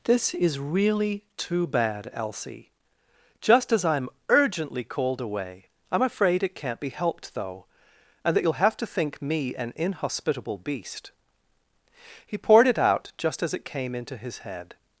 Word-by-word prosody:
"This 240 0 +3
is 165 -5 +1
really 205 +7 +1 0.2
too 175 -1 -1
bad, 115 -4 -1
Elsie! 110 -2 -8 0.7
Just 240 +3 +5
as 215 -6 +3
I'm 145 -6 +1 0.2
urgently 165 - +3
called 130 +2 -3
away! 95 -5 -6 0.3
I'm - - +2
afraid 200 -7 +3
it 190 -1 -2
can't 125 -5 -5
be 140 - -4
helped 170 +6 -4
though, 95 -1 -7 0.6
and - - +3
that - - +4
you'll 165 - +2
have 215 +6 +3
to 235 - -4
think 160 -8 -3
me 145 -3 -2
an 120 -1 -6
inhospitable 180 +4 -3
beast." - - -8 1.1
He 210 - -6
poured 220 +3 +9
it 250 - +3
out - - +2
just - - -2
as - - -1
it - - -4
came 130 -4 -5
into 125 +2 -7
his 120 +2 -9
head. 90 -2 -11
150 Hz, 160 wpm, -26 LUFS, 120-200 Hz, 1.1 s, poured